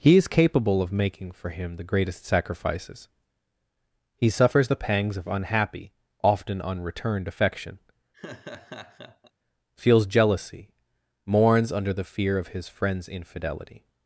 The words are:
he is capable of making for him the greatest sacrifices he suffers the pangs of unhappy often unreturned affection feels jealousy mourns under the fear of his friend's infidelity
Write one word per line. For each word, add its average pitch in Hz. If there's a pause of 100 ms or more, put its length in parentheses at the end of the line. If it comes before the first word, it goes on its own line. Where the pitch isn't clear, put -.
he 165
is 185
capable 113
of 90
making 98
for -
him 87
the 87
greatest 90
sacrifices - (1080)
he 113
suffers 127
the -
pangs 101
of 87
unhappy 98 (320)
often 101
unreturned 92
affection - (1900)
feels 113
jealousy 107 (520)
mourns 113
under 98
the 92
fear 98
of 90
his 92
friend's 95
infidelity - (200)